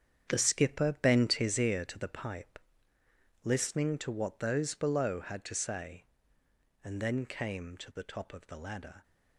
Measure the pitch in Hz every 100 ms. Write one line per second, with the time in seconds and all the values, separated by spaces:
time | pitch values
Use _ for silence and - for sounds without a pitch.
0 | _ _ - 123 - - 139 - 151 147
1 | 131 123 117 - 110 113 120 95 87 -
2 | 101 - 120 98 - - _ _ _ _
3 | _ _ _ _ - 131 - 151 151 151
4 | - 107 107 - 113 135 151 - 151 147
5 | 123 87 - 101 - - - 95 85 85
6 | _ _ _ _ _ _ _ _ 101 98
7 | 110 123 123 - 110 95 87 90 - -
8 | - - - 90 - 80 90 104 78 95
9 | _ _ _